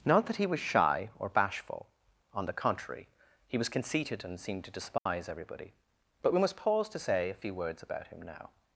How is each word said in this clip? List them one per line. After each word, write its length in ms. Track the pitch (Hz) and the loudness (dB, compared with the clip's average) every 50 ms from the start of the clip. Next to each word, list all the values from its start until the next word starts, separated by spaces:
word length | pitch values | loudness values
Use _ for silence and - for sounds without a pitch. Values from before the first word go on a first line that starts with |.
| - | 8
Not 220 | 147 160 208 226 | 8 8 8 6
that 120 | - 220 | 4 -2
he 100 | - 202 | 0 0
was 120 | 180 175 143 | 0 0 -2
shy 500 | - - - 107 85 76 71 78 98 113 - - | -2 4 6 6 6 6 4 0 -2 -8 -8 -6
or 100 | 98 98 | -8 2
bashful. 580 | - 107 101 98 - - - - - - - _ _ _ _ _ _ _ _ _ - | 4 4 4 4 0 -8 -8 -8 -10 -10 -10 _ _ _ _ _ _ _ _ _ -6
On 120 | 101 98 | -4 -4
the 80 | 85 90 | -2 -4
contrary, 540 | - - 120 101 - - - 62 60 - _ _ _ _ _ _ _ _ | 0 0 0 0 0 -6 -10 -10 -12 -12 _ _ _ _ _ _ _ _
he 100 | _ - | _ -2
was 120 | 117 117 - | -2 -2 0
conceited 560 | - 131 - - - 156 - - - 101 - | -2 -2 -2 0 -2 -2 -2 -2 -6 -8 -8
and 140 | 90 90 90 | -10 -10 -8
seemed 240 | - - 98 95 87 | -8 -6 -8 -8 -8
to 80 | - | -10
despise 580 | - 92 - - - - _ 95 87 87 85 - | -10 -10 -10 -4 -4 -2 _ 0 -2 -2 -4 -8
everybody. 440 | 80 82 78 - - - - - _ _ _ _ _ _ _ _ _ _ - | -10 -10 -10 -12 -12 -12 -12 -16 _ _ _ _ _ _ _ _ _ _ 2
But 100 | 135 - | 4 4
we 60 | 180 | 4
must 180 | 196 180 - | 2 2 0
pause 320 | - - 220 214 220 208 - | 0 0 2 2 2 0 -2
to 100 | - 160 | -6 -8
say 300 | - - 101 92 90 92 | 0 0 2 2 2 -2
a 60 | 98 | -4
few 180 | - - 104 92 | -6 -8 -6 -4
words 300 | 92 87 82 82 - - | -4 -4 -4 -4 -8 -10
about 240 | - - - - | -8 -8 -8 -8
him 140 | - 82 82 | -12 -16 -14
now. 280 | 85 85 76 - - - _ _ _ _ _ | -14 -14 -14 -14 -16 -18 _ _ _ _ _